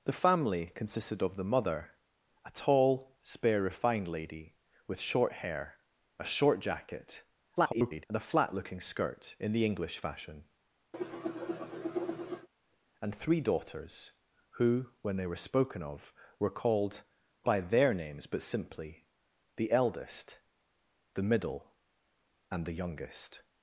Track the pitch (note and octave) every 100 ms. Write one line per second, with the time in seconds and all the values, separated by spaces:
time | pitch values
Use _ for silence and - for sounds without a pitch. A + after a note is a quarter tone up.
0 | - - F3+ F3+ C3 F2 E2+ - G#2+ A#2
1 | - G#2 F#2 G2 F#2+ B2+ G2 D#2 E2+ _
2 | _ _ _ _ - - - C#3 C3 C3
3 | - _ - - A#2 G#2+ F#2+ F2 A#2+ A2
4 | F2+ E2 D#2+ E2 D#2 _ _ _ - G2
5 | - B2+ A#2+ - F2+ D2+ C#2+ - _ _
6 | _ - - - C#3+ G2+ G2 E2 - -
7 | - - _ _ _ - E3 A#2 A#2+ D#2
8 | - G#2+ - D#3+ C3 F#2+ - F#2 - -
9 | E2 - - - G#2+ A2+ A2 F2+ E2 -
10 | D#2+ D2 - D2+ - _ _ _ _ -
11 | F4+ E4+ E4+ D#4+ F4 E4+ - - E4 F4
12 | - E4 F4 F4+ - _ _ _ _ _
13 | G#2 - - E3 A2+ E2+ - D2+ D2+ -
14 | - _ _ _ _ - A#2+ A#2+ B2+ _
15 | G#2 F#2+ F#2 E2+ - C3 B2+ F#2 D2+ D2
16 | - - - _ G2+ - A#2+ G#2+ G2+ -
17 | _ _ _ _ - G#2 F2+ A#2 C#3 F#2+
18 | D#2 C#2+ - - - A2+ E2 - D#2+ D#2+
19 | _ _ _ _ _ - A2 A#2+ A#2+ E2
20 | - - - - _ _ _ _ _ _
21 | _ - G2+ A2+ F2 C2+ - _ _ _
22 | _ _ _ _ _ F2 E2 E2 F2+ D2
23 | C2+ - - - _ _